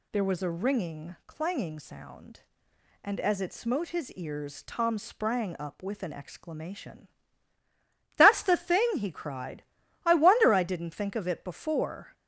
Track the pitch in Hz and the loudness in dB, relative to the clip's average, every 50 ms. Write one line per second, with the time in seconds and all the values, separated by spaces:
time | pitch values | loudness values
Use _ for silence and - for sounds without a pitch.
0 | _ _ - 202 196 190 185 175 190 175 170 165 190 262 285 240 180 165 160 156 | _ _ -2 0 0 0 0 0 -2 -4 -2 0 0 2 2 2 0 -2 -6 -8
1 | 156 170 175 _ _ - - - 311 349 370 294 190 160 156 151 - - 147 143 | -10 -12 -12 _ _ -20 -6 -4 -2 -2 0 -2 -2 -4 -6 -10 -12 -14 -14 -14
2 | 143 139 - - - - 226 - _ _ _ _ _ _ _ _ _ _ _ _ | -14 -14 -16 -16 -18 -18 -20 -20 _ _ _ _ _ _ _ _ _ _ _ _
3 | - 202 196 190 - 202 208 180 196 - - - - 233 240 302 339 - - 349 | -8 -6 -4 -2 0 0 0 0 -4 -6 -6 -6 -4 -2 -2 -2 -2 -2 -4 -6
4 | 269 - - 185 170 151 147 147 147 143 - - - - - - 233 233 226 208 | -6 -6 -10 -8 -6 -6 -4 -6 -6 -8 -10 -14 -16 -10 -4 -2 -2 -2 -2 -4
5 | - - - _ 214 220 240 247 220 185 165 - 147 147 - - - 196 214 - | -6 -10 -8 _ -2 -2 0 -2 -2 -4 -6 -8 -10 -10 -10 -8 -8 -8 -6 -6
6 | 196 160 139 - 139 - - - - 175 160 156 160 175 202 - - 120 120 - | -8 -8 -8 -10 -12 -14 -18 -16 -12 -12 -10 -8 -8 -10 -10 -12 -12 -16 -16 -18
7 | - _ _ _ _ _ _ _ _ _ _ _ _ _ _ _ _ _ _ _ | -20 _ _ _ _ _ _ _ _ _ _ _ _ _ _ _ _ _ _ _
8 | _ _ _ - 294 392 - - - - 359 - - - 349 392 480 480 440 247 | _ _ _ 8 8 8 8 6 2 2 2 2 2 0 2 2 2 2 0 0
9 | 196 185 147 - - 151 135 131 127 131 - - _ _ _ _ _ _ _ _ | -4 -4 -6 -6 -8 -8 -6 -6 -6 -8 -10 -12 _ _ _ _ _ _ _ _
10 | _ 311 349 294 294 349 415 508 466 247 214 190 175 165 185 160 170 170 - - | _ 4 6 8 8 6 8 8 6 6 6 6 4 0 -2 -4 -4 -8 -4 -4
11 | 202 202 - 226 170 180 175 - _ 185 165 - - 311 311 269 175 139 - - | -4 -2 -2 -2 -2 -2 -4 -2 _ -10 -10 -6 -4 -2 0 0 0 -2 -4 -10
12 | 165 - - _ _ | -12 -18 -20 _ _